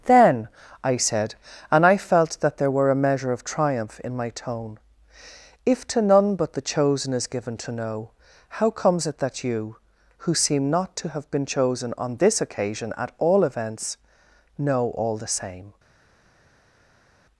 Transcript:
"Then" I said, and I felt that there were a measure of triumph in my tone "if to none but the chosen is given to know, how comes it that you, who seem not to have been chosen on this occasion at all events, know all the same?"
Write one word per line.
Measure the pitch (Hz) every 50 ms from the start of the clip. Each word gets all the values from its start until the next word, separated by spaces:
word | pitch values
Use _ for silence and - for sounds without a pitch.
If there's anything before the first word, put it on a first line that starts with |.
| _
"Then" | - 247 247 233 185 135 117 110 - _ - - - - _ -
I | 135 127
said, | 120 - - 117 107 107 110 - _ _ - - - - -
and | 143 156 170
I | 180 202
felt | 196 - - 190 170 165 156 - -
that | - 147 -
there | - 143 139
were | 131 135 139 135
a | 135 135 139
measure | 139 139 127 131 127
of | 123 117 -
triumph | - - - 151 147 135 117 110 104 - -
in | - 120 127
my | 127 120 117
tone | - - - 131 120 113 113 110 107 - _ _ _ _ _ _ _ - - - - - - - _ _ _
"if | 247 254 - - -
to | - 247
none | 214 196 196 196 202 208 202
but | 175 160 - -
the | 143 -
chosen | - - 160 143 143 143 131 - 135 131
is | 123 - - -
given | 123 113 123 117
to | 107 - -
know, | 120 117 113 113 110 110 110 - _ _ _ _ _ _ _ _
how | - - 220 226
comes | 220 - - 190 180 175 151
it | 160 139 -
that | 143 127 - - -
you, | 123 117 110 110 107 110 _ _ _ _ _ _ _ _
who | _ - 175
seem | 160 - - - 151 139 139 139
not | 156 175 190 - _
to | - - 165
have | 147 156 139 _
been | - 143 139
chosen | 135 - 143 131 127 127 120 127 117 - -
on | 120 123 120
this | 110 170 220 214 -
occasion | 147 - - - 104 104 110 - 120 110 -
at | - 120 - _ _
all | 151 165 190 202 180
events, | 139 - 123 113 110 110 107 - - - _ _ _ _ _ _ _ _ _ _ _ _
know | - 143 143 135 127 123 117
all | - - 110 113 107 110
the | 117 -
same?" | - - 110 98 90 90 95 101 _ _ _ _ _ _ _ _ _ _ _ _ _ _ _ _ _ _ _ _ _ _ _ _ _ _ _ _ _ _ _ _ _